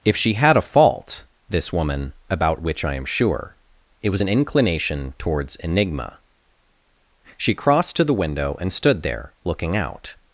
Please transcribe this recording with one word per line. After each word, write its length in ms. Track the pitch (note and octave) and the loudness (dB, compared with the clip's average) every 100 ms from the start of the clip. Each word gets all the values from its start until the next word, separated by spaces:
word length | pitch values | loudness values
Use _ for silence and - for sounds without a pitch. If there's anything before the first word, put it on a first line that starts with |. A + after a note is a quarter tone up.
If 140 | A2 - | 0 2
she 160 | A#2 | 0
had 240 | G#2 D3+ C#3 | 4 4 4
a 40 | |
fault, 640 | - C#3+ D3+ - - - - _ _ | 4 4 4 2 -12 -14 -16 _ _
this 220 | F2+ - | -4 -2
woman, 420 | F2 D2+ C#2 C2+ - _ | -2 -2 -2 -6 -10 _
about 320 | E2+ E2 D#2+ | 0 0 0
which 220 | E2 D#2 | -4 -2
I 120 | - | -4
am 100 | C#2 | -4
sure, 500 | C2 - A2+ D#2 - _ _ _ _ _ | -6 0 0 0 -6 _ _ _ _ _
it 80 | G#2+ | -2
was 140 | G2 | 0
an 80 | G2 | 2
inclination 840 | A2+ C#3+ D3 A2 D#2+ - D2 C2+ - | 2 2 2 2 0 -2 -4 -6 -6
towards 400 | F2 D2+ C#2 - | -2 -2 -2 -6
enigma. 640 | E2 F2+ G2 C#2+ G#1+ - _ _ _ _ _ _ _ _ _ _ - - | -2 0 0 -2 -8 -14 _ _ _ _ _ _ _ _ _ _ -20 -4
She 180 | - | -2
crossed 420 | - - D3 F3 - | 0 2 2 2 0
to 60 | |
the 100 | D3+ | 2
window 420 | A2+ E2 C#2+ C#2+ - | 2 0 -2 -4 -2
and 100 | F#2 | -2
stood 300 | - D3 G2+ | 2 2 2
there, 300 | C#2+ A1 - _ | -2 -6 -10 _
looking 320 | - E2 E2 G2+ | -6 -4 -2 -2
out. 400 | C#2+ - - - _ | -4 -8 -18 -20 _